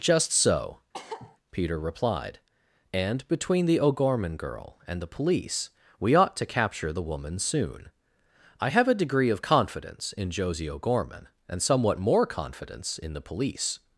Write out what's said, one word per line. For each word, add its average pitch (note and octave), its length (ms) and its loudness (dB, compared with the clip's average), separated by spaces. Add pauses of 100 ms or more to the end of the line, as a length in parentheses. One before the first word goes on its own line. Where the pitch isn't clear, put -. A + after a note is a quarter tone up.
"Just E3 300 2
so," C2+ 480 2 (720)
Peter E2 280 -2
replied; D#2+ 600 -2 (520)
"and, G2 360 -2
between F3 400 2
the E3 120 4
O'Gorman C3 560 2
girl B1+ 520 -10
and F2 140 -4
the E2+ 120 -10
police, - 580 -2 (280)
we A#2 160 4
ought F3+ 220 6
to - 80 -2
capture G2+ 480 -2
the F2+ 80 -4
woman D#2 360 -6
soon. G2 520 -4 (720)
I B2 80 0
have A#3 200 4
a B3+ 60 4
degree C3+ 380 2
of G2 100 0
confidence - 720 0
in F#2+ 180 -4
Josie E2+ 400 -2
O'Gorman E2+ 600 -4 (180)
and F2+ 140 -6
somewhat A#2+ 360 4
more C#3 280 4
confidence - 720 -10
in D#2 160 -8
the D2+ 80 -8
police." - 580 -4 (180)